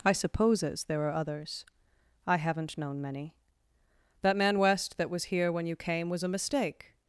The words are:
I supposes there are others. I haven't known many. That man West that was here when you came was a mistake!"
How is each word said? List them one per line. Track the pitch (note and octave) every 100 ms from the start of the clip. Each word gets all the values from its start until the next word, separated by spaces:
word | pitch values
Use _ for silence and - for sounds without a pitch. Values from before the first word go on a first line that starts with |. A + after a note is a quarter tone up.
I | G3
supposes | F#3+ F#3+ - A3+ G#3+ D3+ -
there | - D3+ D3+
are |
others. | D#3+ D#3 D3 D3+ - - _ _ _ _ _
I | - F3+
haven't | D#3+ D#3+ D#3 -
known | D3 C#3+
many. | C#3 C#3 D#3 _ _ _ _ _ _ _ _ _
That | F#3+ G3
man | G3+ G3+
West | G3 G3 - -
that | E3+
was | F3 -
here | F3+ F3
when | E3+ E3+
you | E3
came | - E3 E3+
was | F3
a | F3+
mistake!" | F#3+ - C#4+ F3+ - - _